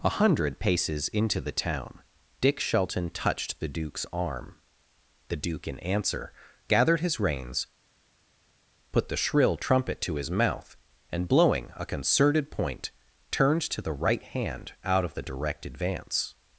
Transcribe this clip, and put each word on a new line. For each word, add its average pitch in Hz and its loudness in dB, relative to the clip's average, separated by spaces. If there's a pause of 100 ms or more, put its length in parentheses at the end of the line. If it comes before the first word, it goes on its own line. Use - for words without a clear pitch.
A - 4
hundred 110 2
paces 82 0
into 107 0
the 71 -4
town, - -4 (400)
Dick 143 4
Shelton 92 0
touched - -2
the 78 -2
duke's 76 -4
arm; 78 -4 (720)
the 85 -2
duke, 80 -4
in 76 -6
answer, 95 -2 (380)
gathered 135 4
his 170 -2
reins, 67 -2 (1200)
put 120 2
the 78 -2
shrill 123 2
trumpet 127 0
to 82 -2
his 71 -4
mouth, 98 -2 (340)
and 87 -2
blowing 117 4
a 85 -4
concerted 143 2
point, - -4 (400)
turned 147 2
to - -6
the 82 -4
right 85 0
hand 73 -6 (100)
out 92 2
of 85 -6
the - -6
direct 71 -4
advance. - -4 (220)